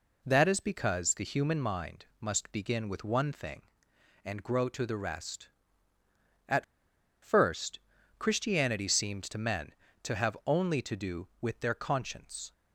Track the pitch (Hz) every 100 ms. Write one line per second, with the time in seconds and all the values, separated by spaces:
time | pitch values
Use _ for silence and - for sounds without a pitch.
0 | _ _ 127 131 170 196 214 - 113 90
1 | 87 - 104 139 143 160 120 92 82 -
2 | - _ 107 101 - 107 98 117 110 92
3 | 104 120 147 - 78 69 _ _ _ _
4 | _ _ 95 101 - 127 127 - 117 107
5 | 95 80 - - - _ _ _ _ _
6 | _ _ _ _ - 139 - _ _ _
7 | _ _ - 214 104 80 - - _ _
8 | _ _ - 208 - 180 131 107 98 -
9 | 104 101 - 107 113 92 - _ - _
10 | - 104 113 - - 160 185 147 - 104
11 | 98 87 95 _ 117 - 120 117 - 139
12 | 92 113 - - - _ _